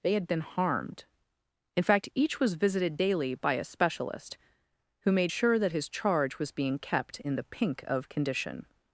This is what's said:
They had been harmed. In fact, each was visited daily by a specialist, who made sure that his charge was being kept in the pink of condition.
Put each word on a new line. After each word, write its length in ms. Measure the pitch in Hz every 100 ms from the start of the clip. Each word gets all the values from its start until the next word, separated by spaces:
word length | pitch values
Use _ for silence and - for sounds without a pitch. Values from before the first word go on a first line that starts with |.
They 100 | 175
had 140 | 208 175
been 140 | 160
harmed. 640 | 160 - 180 117 - - - _ _ _ _ _ _
In 80 | -
fact, 260 | 180 202 -
each 240 | - 302 -
was 160 | 247
visited 420 | 160 202 190 180 151
daily 400 | 190 185 131 127
by 180 | 147
a 100 | 131
specialist, 720 | - - 170 - 127 - - - _ _ _ _ _ _
who 100 | 196
made 220 | 190 180
sure 300 | - 240 226
that 140 | 196
his 160 | 160 -
charge 500 | - 208 165 139 -
was 120 | 151
being 280 | - 135 135
kept 400 | - 156 - -
in 140 | 143
the 80 | 131
pink 400 | - - 202 - -
of 220 | 131 -
condition. 560 | - 139 - - 65 - _ _